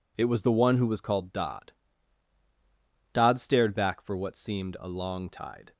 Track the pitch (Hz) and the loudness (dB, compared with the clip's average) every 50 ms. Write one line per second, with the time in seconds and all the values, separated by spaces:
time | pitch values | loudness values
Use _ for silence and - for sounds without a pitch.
0 | _ _ _ - 120 120 120 113 - 127 113 110 123 123 127 127 123 113 110 101 | _ _ _ -2 0 2 0 2 2 2 4 4 4 4 4 2 2 0 -2 -4
1 | - - 104 98 90 92 - 101 85 71 57 - _ - _ _ _ _ _ _ | -2 -2 -2 -2 -4 -6 -8 -8 -6 -6 -8 -12 _ -20 _ _ _ _ _ _
2 | _ _ _ _ _ _ _ _ _ _ _ _ _ _ _ _ _ _ _ _ | _ _ _ _ _ _ _ _ _ _ _ _ _ _ _ _ _ _ _ _
3 | _ _ _ 120 117 120 127 127 - - 139 123 117 107 98 104 101 95 90 - | _ _ _ 4 4 4 4 2 0 2 4 4 4 4 2 0 -2 -2 -2 -6
4 | _ - 101 92 95 92 - - - - 104 98 95 95 90 - - 90 90 92 | _ -8 -6 -6 -6 -6 -8 -10 -8 -6 -6 -4 -6 -6 -8 -10 -10 -8 -8 -6
5 | 90 92 92 92 92 87 - - - - - 87 - 50 _ | -6 -6 -6 -6 -8 -10 -10 -12 -14 -14 -14 -18 -20 -20 _